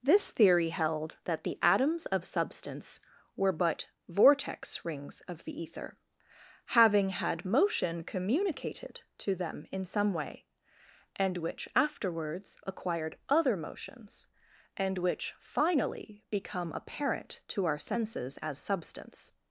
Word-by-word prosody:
This 390 +10 +6
theory 175 -6 +5
held 160 -2 -2
that - - -2
the - - -4
atoms 320 +5 +4
of - - -1
Substance - - +3 0.3
were 195 0 +2
but 170 -1 -1 0.2
vortex 275 +10 +4
rings 145 -4 -6
of 175 -3 -9
the - - -7
Ether, 165 - -9 0.7
having 210 -4 +6
had 175 -2 -2
motion 195 - +2
communicated 270 - -2 0.2
to 195 - -1
them 180 -3 -6
in 190 0 -4
some 205 +2 +3
way, 160 -5 -6 0.7
and 190 -2 0
which 165 -1 -5
afterwards 180 - -1
acquired 170 -4 -4
other 280 -5 +4
motions, 210 - -8 0.5
and 190 -1 -1
which 180 0 -1
finally 270 -9 -1
become 180 -4 -3
apparent 285 - -4
to 195 -5 -1
our 150 -3 0
senses 215 - +1
as 150 -3 -4
Substance. 190 +1 -1
190 Hz, 125 wpm, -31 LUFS, 165-235 Hz, 0.7 s, This